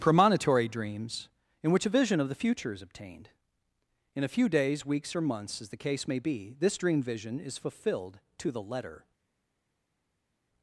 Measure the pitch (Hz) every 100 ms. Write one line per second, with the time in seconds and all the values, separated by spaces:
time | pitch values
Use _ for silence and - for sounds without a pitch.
0 | 165 165 208 175 - 127 113 117 107 104
1 | 113 - - _ _ _ 156 185 214 240
2 | 226 180 135 135 233 240 127 98 92 -
3 | 98 82 113 _ _ _ _ _ _ _
4 | _ 143 139 - 247 156 139 147 139 147
5 | - 175 160 110 104 - 107 117 147 143
6 | - 127 160 123 98 135 185 - 180 151
7 | 123 113 110 127 139 - 147 - 220 139
8 | 92 98 _ - 175 117 101 123 98 76
9 | _ _ _ _ _ _ _ _ _ _
10 | _ _ _ _ _ _